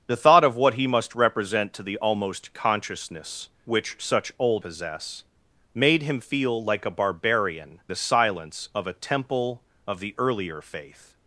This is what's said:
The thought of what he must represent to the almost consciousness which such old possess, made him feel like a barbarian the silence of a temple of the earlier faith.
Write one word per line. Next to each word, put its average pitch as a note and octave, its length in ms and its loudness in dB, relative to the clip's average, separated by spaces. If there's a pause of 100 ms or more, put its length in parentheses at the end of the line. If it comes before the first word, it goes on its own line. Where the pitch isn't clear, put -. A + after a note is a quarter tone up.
The A#2+ 100 0
thought D#3 260 10
of B2+ 120 2
what B2+ 180 4
he C3 140 -2
must A#2+ 280 0
represent G#2+ 580 0
to G#2 100 -14
the G2 140 -6
almost G#2 560 -2
consciousness - 960 -4 (160)
which A2 340 -2
such - 400 0
old A2+ 260 0
possess, E2 680 -10 (500)
made D3+ 280 4
him C#3+ 180 -4
feel B2 460 -2
like G#2 220 -2
a G#2 60 -2
barbarian F2+ 960 -2
the - 80 -6
silence G2 800 0
of G2 120 -4
a F#2 80 -6
temple B2+ 680 -4 (240)
of F#2+ 140 -4
the G2+ 180 -8
earlier G2 440 -2
faith. - 520 -16 (140)